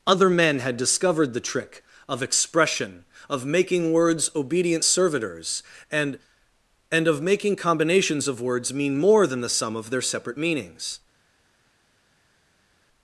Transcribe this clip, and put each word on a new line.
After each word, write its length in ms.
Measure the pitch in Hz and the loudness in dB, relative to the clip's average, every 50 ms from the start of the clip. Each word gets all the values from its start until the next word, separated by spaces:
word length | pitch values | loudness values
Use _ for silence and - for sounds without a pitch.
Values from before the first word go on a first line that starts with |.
| _ | _
Other 220 | - 196 180 196 190 | 2 4 4 4 4
men 300 | 180 170 170 160 143 131 | 4 4 4 2 2 0
had 180 | 120 135 123 | -2 -4 -4
discovered 560 | 117 131 - - - 185 185 170 156 156 131 113 | -2 0 0 0 2 2 0 2 2 0 0 0
the 80 | 123 | -6
trick 420 | - - - 131 104 - - - _ _ - - - - | -6 -4 -6 -6 -8 -8 -20 -20 _ _ -20 -20 -10 -10
of 140 | 139 117 131 | -6 -6 -4
expression, 800 | - - - - - - 165 160 147 - - 123 101 92 87 - _ _ - - - | 0 0 0 0 2 2 2 2 2 2 -4 -6 -8 -10 -18 -20 _ _ -20 -8 -6
of 160 | 143 131 123 | -6 -6 -2
making 480 | 139 156 180 180 185 185 175 170 160 160 | 0 2 2 2 2 0 0 2 2 2
words 360 | 165 170 165 165 156 - - - | 4 4 2 2 0 -2 -2 -2
obedient 500 | 156 139 123 156 180 175 175 165 160 - | -4 -4 0 0 0 2 0 0 0 2
servitors, 760 | - - 180 185 180 147 131 110 95 85 82 82 - - - - - - - - _ | 0 2 2 2 2 0 -2 -4 -6 -8 -10 -10 -8 -8 -8 -10 -14 -20 -20 -12 _
and 260 | 151 151 147 143 127 - _ _ _ _ _ _ _ _ _ _ _ _ _ _ | -4 -2 -2 -2 -6 -12 _ _ _ _ _ _ _ _ _ _ _ _ _ _
and 140 | 160 165 160 | -2 2 2
of 160 | 165 156 139 | 2 0 0
making 340 | 156 185 202 202 - 208 190 | 2 0 0 0 0 -2 -2
combinations 720 | - - 170 170 151 156 160 180 196 190 - 160 147 127 | 0 2 0 2 2 2 2 2 2 2 2 -2 -2 -2
of 160 | 139 131 110 | -4 -4 -4
words 320 | 120 127 123 123 120 - 127 | -4 -2 -2 -2 -4 -4 -4
mean 240 | 143 143 139 139 139 | -2 -2 -2 0 2
more 300 | 165 202 220 214 190 147 | 4 4 6 6 4 2
than 140 | 127 123 | 0 -4
the 80 | 120 113 | -4 -2
sum 260 | - - 131 113 110 | -2 -2 -2 -4 -6
of 160 | 113 107 113 | -8 -6 -4
their 100 | 131 127 | -4 -4
separate 380 | 120 - - 117 - 127 120 | -2 -4 -6 -6 -8 -8 -6
meanings. 600 | 143 156 170 160 135 101 82 80 - - - - - _ _ _ _ _ _ _ _ _ _ _ _ _ _ _ _ _ _ _ _ _ _ _ _ _ _ _ _ _ _ _ _ _ _ _ _ _ _ _ _ | -4 -2 -2 -2 -4 -6 -10 -14 -12 -12 -12 -12 -14 _ _ _ _ _ _ _ _ _ _ _ _ _ _ _ _ _ _ _ _ _ _ _ _ _ _ _ _ _ _ _ _ _ _ _ _ _ _ _ _